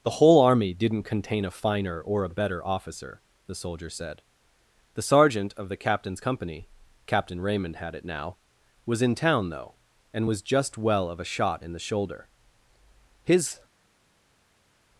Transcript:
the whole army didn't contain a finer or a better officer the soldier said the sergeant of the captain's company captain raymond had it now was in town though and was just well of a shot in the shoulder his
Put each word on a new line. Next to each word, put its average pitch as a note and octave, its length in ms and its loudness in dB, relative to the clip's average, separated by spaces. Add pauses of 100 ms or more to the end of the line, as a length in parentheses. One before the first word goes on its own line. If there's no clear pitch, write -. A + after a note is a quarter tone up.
the - 140 0
whole D#3 240 10
army A#2+ 320 4
didn't G#2+ 300 0
contain G#2 420 -2
a F2+ 60 -6
finer G2 500 -2
or G2+ 220 -2
a F2 120 -6
better F#2+ 300 -4
officer F#2 560 -8 (240)
the F#2+ 80 -12
soldier E2+ 380 -10
said - 320 -12 (720)
the A2 80 -6
sergeant B2+ 540 4
of G2 120 -10
the F#2+ 80 -6
captain's G2 420 -2
company F#2+ 520 -6 (360)
captain F2+ 360 -2
raymond F#2+ 360 -2
had E2 180 -10
it D#2+ 100 -14
now E2 320 -8 (480)
was A#2 160 0
in B2 120 4
town B2 360 0
though C#2 260 -12 (380)
and A2+ 160 0
was G#2+ 140 -2
just C3+ 360 0
well G#2 320 0
of E2+ 100 -10
a F2 80 -8
shot F#2 360 -2
in E2+ 80 -10
the E2+ 80 -8
shoulder G2+ 500 -4 (920)
his E3+ 360 2 (1400)